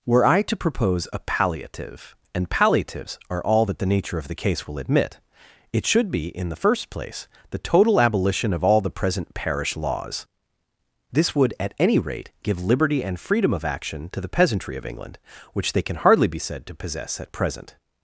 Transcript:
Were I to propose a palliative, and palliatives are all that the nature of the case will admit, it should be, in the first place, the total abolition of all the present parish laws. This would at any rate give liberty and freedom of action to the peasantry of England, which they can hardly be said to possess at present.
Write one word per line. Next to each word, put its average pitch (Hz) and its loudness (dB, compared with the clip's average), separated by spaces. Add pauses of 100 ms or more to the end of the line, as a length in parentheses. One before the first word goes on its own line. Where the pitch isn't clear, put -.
Were 120 4
I 156 4
to - -2
propose 98 0
a - -6
palliative, - -4 (180)
and 92 -2
palliatives - 0 (100)
are 90 -4
all 110 2
that 95 -2
the 95 2
nature 95 0
of 76 -6
the 80 -8
case 92 -2
will 73 -8
admit, - 0 (540)
it 107 0
should 220 2
be, 82 -4
in 90 -6
the 80 -4
first - 0
place, - -10 (220)
the - -6
total 202 4
abolition 101 2
of 80 -2
all 107 6
the 95 -2
present 95 -4
parish 71 -4
laws. 53 -6 (880)
This 151 2
would 131 4
at 101 -2
any 190 4
rate 64 -6 (120)
give 90 -2
liberty 139 2
and 90 -4
freedom 196 0
of 78 -2
action 76 -6
to 95 -4
the 90 -8
peasantry 113 2
of 57 -10
England, 57 -10 (340)
which - -4
they 92 4
can 82 -4
hardly 175 6
be 78 -4
said 67 -8
to - -12
possess 78 -8
at 73 -12
present. - -4 (280)